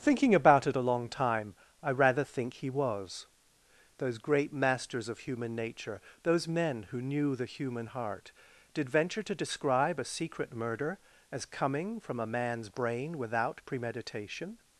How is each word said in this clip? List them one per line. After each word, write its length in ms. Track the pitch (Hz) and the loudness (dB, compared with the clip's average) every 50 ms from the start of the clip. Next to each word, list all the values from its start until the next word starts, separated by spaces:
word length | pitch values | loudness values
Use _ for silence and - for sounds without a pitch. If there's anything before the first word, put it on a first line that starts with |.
"Thinking 320 | - 294 277 233 285 254 202 | 6 4 4 6 6 6 6
about 320 | 165 131 165 143 139 - | 10 10 10 10 10 6
it 120 | 147 127 | 2 0
a 40 | 135 | 2
long 300 | 123 127 123 120 120 113 | 2 2 2 0 -2 -6
time! 440 | - - 135 120 113 110 107 104 92 _ - _ _ _ - | -2 0 2 2 2 0 -2 -6 -12 _ -20 _ _ _ -4
I 60 | 147 | -2
rather 340 | 131 127 139 131 123 147 135 | 4 6 6 6 6 4 -2
think 300 | - - 143 117 127 - | -2 -4 -4 -4 -4 -6
he 160 | - - 135 | -8 -8 -4
was. 560 | 127 139 143 123 107 101 98 87 - - - _ _ _ _ _ _ _ _ _ _ _ - _ _ | -2 0 0 0 -2 -4 -6 -10 -12 -14 -16 _ _ _ _ _ _ _ _ _ _ _ -20 _ _
Those 200 | - 143 131 117 | -4 -4 -4 -4
great 360 | 110 - 151 147 143 143 151 151 | -4 0 2 2 2 2 0 0
masters 560 | 135 135 131 131 120 - - - 123 107 113 | 2 2 2 2 2 -2 -6 -6 -6 -4 -4
of 80 | 110 | -8
human 360 | - - - 131 117 120 117 117 | -8 -6 -6 -4 -4 -4 -4 -4
nature, 460 | 113 113 113 123 - - 117 104 95 - - - _ | -4 -4 -6 -8 -10 -10 -10 -10 -10 -12 -20 -20 _
those 260 | - 170 165 175 160 | 0 2 2 2 2
men 380 | 165 165 170 170 160 127 113 104 | 0 0 0 2 0 0 -4 -6
who 160 | - 127 123 | -6 -6 -6
knew 340 | 123 135 143 147 147 143 135 | -4 -2 0 0 2 0 0
the 80 | 117 127 | -2 -4
human 420 | 113 - - 147 131 120 117 117 | -6 -4 -6 -6 -4 -4 -4 -6
heart, 480 | 110 - 131 120 104 98 92 _ - _ - - - - - - _ _ | -6 -6 -6 -4 -4 -6 -6 _ -20 _ -20 -20 -20 -20 -20 -20 _ _
did 160 | 160 147 127 | -4 -4 2
venture 320 | 127 156 160 180 - 220 202 | 4 2 2 2 -2 -6 -4
to 100 | - 202 | -6 -4
describe 640 | - 156 - - - - 143 127 127 139 165 175 | -4 -4 -6 -4 -2 2 2 4 4 4 2 0
a 80 | 139 120 | -4 -6
secret 480 | - - - 127 127 - - 143 - 127 | -6 -6 -6 -6 -6 -4 -6 -6 -6 -4
murder 460 | 113 113 117 113 110 139 156 190 - _ _ _ _ _ _ | -4 -4 -4 -2 -2 -4 -4 -4 -8 _ _ _ _ _ _
as 140 | - 127 - | -10 -10 -10
coming 540 | _ - - 156 139 135 143 175 202 233 220 | _ -4 -2 -2 0 0 -2 -4 -6 -8 -10
from 200 | - - 131 120 | -8 -6 -4 -4
a 80 | 110 | -4
man's 420 | 110 113 123 123 120 120 117 113 | -2 -2 -2 0 -2 -2 -4 -6
brain 500 | 101 _ - 123 117 117 120 135 160 170 | -10 _ -2 -2 -2 -2 -2 -4 -6 -6
without 440 | 147 120 110 117 117 117 139 156 - _ | -6 -6 -2 0 0 0 0 -4 -8 _
premeditation?" 920 | - 147 123 120 117 113 120 107 - - 110 104 98 - - 165 185 226 - _ _ _ | -8 -6 -4 -4 -6 -6 -6 -10 -8 -8 -8 -8 -8 -10 -10 -10 -10 -10 -16 _ _ _